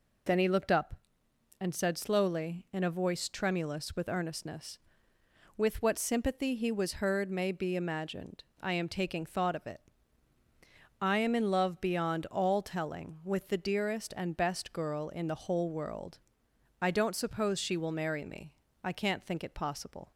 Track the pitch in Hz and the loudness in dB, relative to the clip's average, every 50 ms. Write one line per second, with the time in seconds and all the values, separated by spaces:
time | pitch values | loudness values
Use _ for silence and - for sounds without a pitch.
0 | _ _ _ _ _ - 180 180 185 185 185 190 - - 180 156 - - - - | _ _ _ _ _ 2 4 4 6 4 4 2 4 4 4 4 4 -2 -12 -16
1 | _ _ _ _ _ _ _ _ _ _ - _ 190 180 165 - 190 175 170 - | _ _ _ _ _ _ _ _ _ _ -10 _ -4 -2 0 0 0 0 0 -2
2 | - - 208 208 202 185 170 160 160 165 170 175 - _ - 190 185 175 165 185 | -2 2 4 4 4 4 2 0 -2 -4 -6 -8 -10 _ -2 0 0 0 2 2
3 | 180 180 175 170 - - - - 208 190 190 180 160 147 147 151 - - - - | 2 2 2 0 -4 -6 -4 -2 0 0 2 2 0 -2 -2 -4 -6 -4 -4 -4
4 | 170 - 180 185 170 160 160 - - 160 156 156 - - - - _ - _ _ | -2 -2 -2 -2 -2 -2 -6 -8 -10 -10 -10 -10 -12 -14 -16 -16 _ -20 _ _
5 | _ _ _ _ _ _ _ _ - - _ - 214 220 - - - 220 220 - | _ _ _ _ _ _ _ _ -20 -16 _ 0 0 0 2 2 2 2 2 2
6 | - - 240 240 226 269 262 - 277 262 254 220 226 233 226 202 190 180 - - | 0 0 0 2 2 0 0 0 -2 -2 0 0 0 0 2 0 0 -2 -2 0
7 | 208 196 196 196 202 190 190 185 185 190 190 175 190 180 180 180 175 175 160 156 | 0 2 2 2 0 -2 -2 0 0 0 0 -2 -2 0 0 0 0 -2 -2 -4
8 | 156 151 - - - - - - - _ _ _ - 190 180 175 170 170 - 196 | -4 -6 -8 -10 -12 -12 -14 -18 -20 _ _ _ -4 -2 0 0 0 -2 0 -2
9 | 185 180 - 170 160 - - 190 180 180 165 156 - - 90 - _ - _ _ | -2 -2 -2 -6 -6 -4 0 0 2 2 0 -2 -6 -8 -12 -12 _ -20 _ _
10 | _ _ _ _ _ _ _ _ _ _ _ _ - _ - - - - _ _ | _ _ _ _ _ _ _ _ _ _ _ _ -20 _ -20 -20 -20 -20 _ _
11 | 196 190 196 214 226 233 233 233 220 196 190 185 185 185 175 - - 185 175 175 | 2 2 4 4 4 4 4 4 4 4 4 4 4 4 2 -2 0 0 2 2
12 | 165 165 165 165 160 - - 190 185 185 196 208 196 - - 185 160 147 156 170 | 2 2 0 0 -2 -2 0 2 4 4 4 2 0 -2 -2 -2 -2 -2 -4 -8
13 | 165 165 160 156 165 185 196 190 - - 202 185 - 202 196 202 208 208 214 226 | -10 -12 -14 -12 -4 -2 -2 -2 0 -2 -2 0 0 0 0 2 2 0 -2 -4
14 | - - - - 185 175 160 - 175 175 185 - - - - 175 160 151 151 151 | -6 -8 -6 -2 -2 -2 0 2 2 2 2 -2 -8 -6 -6 -4 -2 -2 -2 -4
15 | 151 - - 170 170 156 156 - - - 180 170 175 170 156 156 147 - - - | -4 -6 -4 -4 -2 -2 -2 -4 -2 0 0 2 2 0 -2 -4 -4 -4 -6 -6
16 | - 170 - - _ _ _ _ _ _ _ _ _ _ _ _ 180 180 175 208 | -10 -10 -14 -18 _ _ _ _ _ _ _ _ _ _ _ _ 0 2 4 4
17 | 214 226 185 - - - - 214 220 202 196 180 - - 185 165 160 160 160 160 | 2 2 2 -2 -4 -4 0 0 2 2 2 0 0 0 0 0 0 0 0 0
18 | 156 160 156 147 143 - - - - 151 _ _ _ _ _ _ - 190 175 - | 0 0 0 -2 -4 -8 -10 -12 -14 -16 _ _ _ _ _ _ -6 -6 -4 0
19 | - 202 185 - - - 180 156 - - _ - 165 147 143 - - - - - | 0 0 0 0 -2 -4 -4 -4 -4 -8 _ -4 -4 -4 -4 -6 -10 -12 -12 -14
20 | - - _ | -14 -14 _